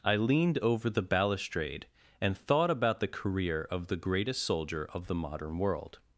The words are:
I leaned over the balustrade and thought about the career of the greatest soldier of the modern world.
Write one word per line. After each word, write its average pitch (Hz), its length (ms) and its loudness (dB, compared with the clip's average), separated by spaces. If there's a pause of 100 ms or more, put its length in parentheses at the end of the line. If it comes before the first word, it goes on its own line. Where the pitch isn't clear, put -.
I 104 120 4
leaned 139 440 4
over 117 300 2
the 107 120 0
balustrade 92 840 0 (320)
and 98 180 0
thought 165 340 2
about 117 280 2
the 104 80 0
career 90 640 -2
of 90 180 -4
the 101 80 0
greatest 95 480 -2
soldier 80 520 -2
of 87 140 -6
the 92 80 -2
modern 78 440 -4
world. 92 400 -2 (200)